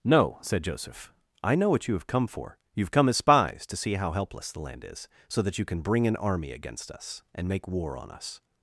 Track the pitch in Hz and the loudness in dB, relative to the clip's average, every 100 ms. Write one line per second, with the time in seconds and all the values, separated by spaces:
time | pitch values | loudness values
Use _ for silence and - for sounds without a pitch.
0 | 117 156 78 - - 98 82 78 - - | 6 6 4 0 -2 -2 -2 -6 -10 -14
1 | - _ _ _ 95 151 202 170 - 95 | -20 _ _ _ 0 2 4 2 2 -2
2 | - 127 117 - - - _ - 98 147 | 0 0 0 -4 -12 -14 _ -4 2 4
3 | 131 117 - 147 82 - - 95 110 98 | 6 4 6 6 4 -4 -10 -6 -4 -2
4 | 95 90 98 - - 87 71 - - - | -2 -2 -4 -6 -12 -10 -10 -10 -14 -16
5 | - _ _ - 98 92 104 85 80 117 | -18 _ _ 0 0 -2 -4 -2 2 4
6 | 117 110 104 90 73 60 64 57 - - | 4 2 0 -2 -4 -10 -12 -12 -14 -14
7 | - - _ - 87 95 95 92 80 123 | -14 -16 _ -6 -2 -2 -2 -4 -4 -6
8 | 95 - - - _ _ | -10 -14 -14 -16 _ _